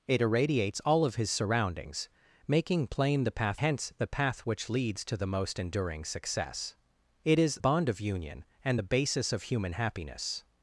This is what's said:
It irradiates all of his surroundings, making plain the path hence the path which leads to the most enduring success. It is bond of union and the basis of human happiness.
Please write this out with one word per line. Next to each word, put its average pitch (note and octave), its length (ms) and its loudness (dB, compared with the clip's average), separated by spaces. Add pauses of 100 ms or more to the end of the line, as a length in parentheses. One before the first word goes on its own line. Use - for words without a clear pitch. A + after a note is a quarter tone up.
It B2+ 140 4
irradiates A#2 580 2
all D#3+ 260 4
of B2 100 -2
his A2 140 0
surroundings, G2+ 800 -2 (380)
making D#3+ 400 2
plain C#3 360 2
the A2+ 80 2
path G#2 300 -2
hence D3 420 -2
the A2 100 0
path C3+ 340 -2
which - 280 -4
leads A2+ 360 0
to A2+ 120 -4
the F#2+ 100 -2
most F#2+ 320 -2
enduring F2 460 -2
success. - 720 -6 (500)
It D#3 140 6
is D#3+ 200 2
bond D3 320 2
of G#2 120 -2
union F2+ 440 -4 (180)
and B2 160 0
the G#2 120 -2
basis C3 440 0
of G#2+ 120 -4
human G2 280 -2
happiness. F2 720 -6 (180)